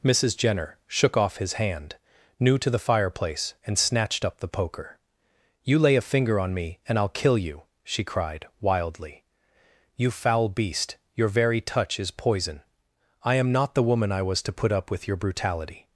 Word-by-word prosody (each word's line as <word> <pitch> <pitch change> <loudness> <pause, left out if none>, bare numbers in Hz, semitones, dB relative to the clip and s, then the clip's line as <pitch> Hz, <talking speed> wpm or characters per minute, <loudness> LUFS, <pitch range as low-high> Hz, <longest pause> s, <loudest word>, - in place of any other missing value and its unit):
Missus 125 -2 +4
Jenner 110 -5 -1
shook - - +3
off - - +2
his 95 -1 -3
hand, 90 -9 -4 0.4
new 130 +2 +5
to 135 +1 0
the 120 - +1
fireplace 105 -5 0
and 105 -1 -3
snatched 110 -1 +3
up - - -5
the - - -6
poker. - - -6 0.7
"You 140 +3 +4
lay 150 -3 +6
a 125 - +4
finger 115 -3 +1
on 95 -1 -2
me, 85 0 -6
and 115 - +1
I'll 100 -1 -1
kill 135 -5 +5
you," 80 -7 -6 0.2
she - - -2
cried, 80 -1 -5
wildly. 85 -6 -2 0.7
"You 125 +1 +1
foul 115 -1 +1
beast 100 -4 -2 0.2
your 115 -1 +2
very 115 +1 +2
touch - - -1
is 100 -2 -3
poison. 90 -5 -2 0.6
I 120 +2 +3
am 130 -1 +3
not 135 +2 +1
the 130 - +5
woman 115 -4 +2
I 95 0 -1
was 95 -1 0
to - - -4
put 115 - -1
up 100 -2 -1
with 95 -3 -6
your 100 -1 -2
brutality. 90 -3 -4
105 Hz, 185 wpm, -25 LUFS, 95-120 Hz, 0.7 s, lay